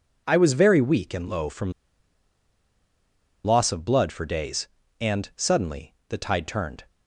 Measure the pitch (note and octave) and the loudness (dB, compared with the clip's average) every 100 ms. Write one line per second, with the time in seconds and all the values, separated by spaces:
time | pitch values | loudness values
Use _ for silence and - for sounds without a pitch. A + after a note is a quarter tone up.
0 | _ _ - E3 E3+ C3 G3+ F3 B2 D3 | _ _ 0 4 4 6 6 6 4 0
1 | F2+ F#2 F2 F2+ D2+ - F#2+ - _ _ | 0 -8 -6 -4 -6 -4 -6 -6 _ _
2 | _ _ _ _ _ _ _ _ _ _ | _ _ _ _ _ _ _ _ _ _
3 | _ _ _ _ G2+ A#2 - F2+ F2+ C3 | _ _ _ _ 2 2 2 -4 0 0
4 | F2+ - E2 E2 D2+ C#2 - _ _ _ | 0 -4 -6 -6 -6 -8 -12 _ _ _
5 | A2+ G2+ G2 - - F3+ F2 C#2+ C#2+ _ | -4 -2 -6 -8 -2 -2 -2 -8 -14 _
6 | _ G#2 - F#2 D#2+ A2 D#2+ C2+ - _ | _ -10 -4 -4 -4 -6 -8 -10 -20 _